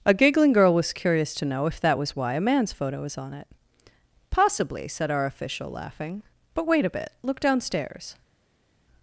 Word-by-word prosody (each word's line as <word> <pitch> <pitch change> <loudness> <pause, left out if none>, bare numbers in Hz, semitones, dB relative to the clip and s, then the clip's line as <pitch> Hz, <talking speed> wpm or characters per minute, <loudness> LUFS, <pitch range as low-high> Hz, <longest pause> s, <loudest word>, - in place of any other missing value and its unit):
A 200 - +7
giggling 285 +6 +6
girl 195 -7 +7
was 170 -1 +1
curious 165 -4 0
to - - -4
know 140 +2 -2
if 165 - -6
that 160 -5 +3
was 145 0 -4
why 125 -2 -3
a 155 - -1
man's 245 0 +2
photo 140 0 -6
was 145 0 -8
on 135 +1 -10
it. 145 - -14 0.8
"Possibly," 400 +2 +1
said 155 -2 -4
our 140 -2 0
official, 135 - -8
laughing. 170 +7 -10 0.3
"But 325 0 -3
wait 330 -3 +3
a - - -2
bit. 305 0 -8
Look 270 +2 -4
downstairs. 270 -4 -2
175 Hz, 185 wpm, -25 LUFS, -, 0.8 s, A